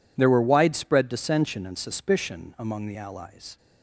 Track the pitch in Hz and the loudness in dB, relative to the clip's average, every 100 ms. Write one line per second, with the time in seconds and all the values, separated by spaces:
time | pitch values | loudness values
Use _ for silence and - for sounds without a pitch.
0 | _ - 131 123 117 143 165 151 - 139 | _ 2 4 6 4 4 4 0 2 2
1 | 127 120 - 156 151 110 92 92 - - | 2 -6 -2 0 0 -2 -8 -10 -10 -8
2 | - 196 - 87 85 - 113 107 104 104 | -2 -2 -2 -10 -14 -10 -6 -6 -8 -10
3 | 101 92 85 - - - _ _ | -12 -12 -14 -16 -20 -20 _ _